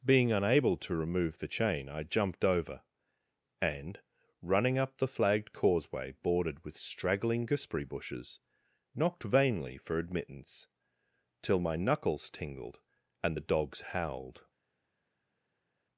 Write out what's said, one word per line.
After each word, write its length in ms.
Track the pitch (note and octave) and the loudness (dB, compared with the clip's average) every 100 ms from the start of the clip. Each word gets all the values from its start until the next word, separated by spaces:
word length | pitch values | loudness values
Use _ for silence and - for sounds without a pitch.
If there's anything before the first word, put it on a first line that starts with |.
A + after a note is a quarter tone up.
Being 280 | B2 C3+ A#2+ | 6 4 6
unable 460 | G#2 G2+ C3+ B2 E2+ | 4 4 4 4 0
to 180 | - | -2
remove 420 | E2+ D#2+ F2+ E2 - | -2 0 2 0 -2
the 100 | D2+ | -8
chain, 400 | - A2+ D#2 C2+ | 0 0 0 -4
I 140 | D2+ | -8
jumped 420 | D#2 A2+ G2 - | -2 0 0 2
over, 380 | G2 F2+ D#2+ C2 _ _ _ _ _ _ _ _ | 2 2 0 -10 _ _ _ _ _ _ _ _
and, 380 | E2+ C#2+ D2+ G2+ _ _ _ _ | -2 -2 -10 -12 _ _ _ _
running 380 | E2+ G2 B2 C3 | 0 2 4 0
up 180 | C3 - | -2 -2
the 100 | C3 | -2
flagged 460 | - G2+ G#2+ G#2+ | 2 2 2 -2
causeway 600 | - G2+ F2 - C2+ C2+ C#2 | 0 2 2 0 -8 -8 -4
bordered 420 | F2+ F2 E2 C#2+ | 0 0 0 -4
with 100 | D#2 | -12
straggling 720 | - - - F2+ G2+ A2+ A#2 | -10 -12 -4 0 0 0 0
gooseberry 400 | A#2 G#2+ - D#2 | 0 -2 -2 -4
bushes, 540 | C#2 C#2 - B1 B1 - _ _ _ _ _ | -4 -8 -6 -8 -10 -16 _ _ _ _ _
knocked 260 | A#2+ E3 - | -2 -2 -2
vainly 560 | G#2+ B2+ C3+ G2 C2 C2 | 2 4 4 0 -4 -10
for 220 | - E2 | -2 -2
admittance, 680 | E2+ F2 - C#2 - - - _ _ _ _ _ _ _ | 0 -4 -4 -12 -12 -12 -12 _ _ _ _ _ _ _
till 160 | - F#2+ | 0 2
my 160 | E2+ | 2
knuckles 560 | D#2+ G2 D3 G2+ D2+ - | 0 0 0 0 -2 -6
tingled 480 | - D#2 C2 A#1+ - _ _ _ _ | -8 -8 -8 -12 -14 _ _ _ _
and 160 | F2 | -2
the 60 | D2+ | -2
dogs 400 | D2 D#2+ D2 - | 0 0 0 -8
howled. 640 | - F#2 E2 C2 B1+ - _ _ _ _ _ _ _ _ _ _ _ _ _ _ _ | -6 -4 -4 -6 -10 -16 _ _ _ _ _ _ _ _ _ _ _ _ _ _ _